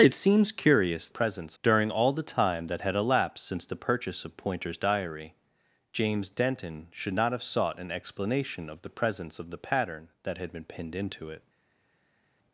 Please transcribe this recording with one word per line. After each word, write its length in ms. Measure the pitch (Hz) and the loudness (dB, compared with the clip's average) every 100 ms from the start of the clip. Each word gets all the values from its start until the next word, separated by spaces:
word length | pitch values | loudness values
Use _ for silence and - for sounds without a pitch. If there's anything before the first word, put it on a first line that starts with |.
It 140 | 135 | 2
seems 360 | - 190 208 202 | 4 6 6 4
curious 560 | - 151 127 90 82 - | 4 6 6 6 0 -6
presence, 500 | - 113 98 82 - | -2 -2 -2 -10 0
during 280 | 120 110 107 | 4 4 4
all 220 | 107 123 | 2 2
the 100 | 143 | 2
time 460 | 160 - 101 85 82 | -4 2 2 2 -2
that 140 | 87 | -2
had 140 | 98 98 | 0 2
elapsed 500 | 113 127 87 - - | 4 2 2 -4 -6
since 180 | 92 | -6
the 140 | - 90 | -4 -4
purchase 480 | - 123 - - 98 | -2 -2 -2 -6 -10
of 100 | - | -6
Poynter's 400 | 101 90 85 82 | -4 -2 -6 -2
diary, 600 | 98 104 90 78 78 _ _ _ _ _ _ | 0 0 -2 -8 -12 _ _ _ _ _ _
James 340 | - 107 107 98 | -2 0 0 -4
Denton 600 | - 123 131 87 80 85 | 0 0 0 -8 -10 -12
should 220 | - - | -8 -2
not 180 | 98 117 | 2 2
have 100 | 123 | 0
sought 380 | - 120 90 78 | -2 2 0 -2
an 100 | 90 | -6
explanation 760 | 90 - - 98 135 135 - 78 | -6 -6 -4 0 0 -2 -8 -10
of 140 | 78 | -10
the 80 | - | -12
presence 500 | - 117 98 85 - | -2 -2 0 -8 -10
of 100 | 85 | -10
the 60 | 85 | -10
pattern 540 | - 139 101 78 80 _ | 0 0 0 -6 -14 _
that 120 | - 87 | -6 -4
had 160 | 87 | -6
been 140 | 82 78 | -8 -10
pinned 300 | - 82 87 | -10 -6 -4
into 340 | 98 - 78 | -4 -6 -10
it. 140 | 80 _ _ _ _ _ _ _ _ _ _ _ | -12 _ _ _ _ _ _ _ _ _ _ _